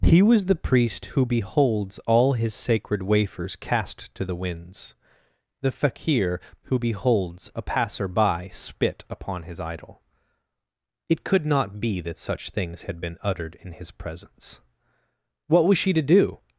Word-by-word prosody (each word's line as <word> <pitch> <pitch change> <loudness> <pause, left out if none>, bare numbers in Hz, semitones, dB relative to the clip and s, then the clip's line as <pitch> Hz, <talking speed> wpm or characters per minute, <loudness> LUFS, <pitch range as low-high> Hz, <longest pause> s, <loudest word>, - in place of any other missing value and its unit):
He 170 +3 +8
was 215 -1 +6
the 195 +1 +4
priest 125 -7 +1
who 135 - +1
beholds 115 -3 0
all 120 +4 +4
his 115 -3 -1
sacred 105 -3 -1
wafers 105 +1 0
cast - - -4
to 95 - -4
the 90 -1 -4
winds, 90 0 -8 0.7
the 135 - +1
fakir 125 - 0 0.2
who 130 - 0
beholds 110 -6 -1
a - - -4
passer 100 - -2
by 95 -2 +1
spit - - -4
upon 90 -3 -7
his 85 0 -12
idol. 80 0 -9 1.1
It 165 - +1
could 190 -5 +2
not 135 -9 0
be 105 -5 -2
that 85 -1 -7
such - - -5
things 85 -1 -5
had 85 -4 -8
been 85 -1 -7
uttered 90 -4 -4
in 90 -3 -12
his 85 -1 -12
presence. 85 -2 -11 0.9
What 165 +1 +6
was 195 -2 +6
she 190 +2 +2
to 160 - +3
do? 170 +8 +5
105 Hz, 155 wpm, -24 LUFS, 90-135 Hz, 1.1 s, He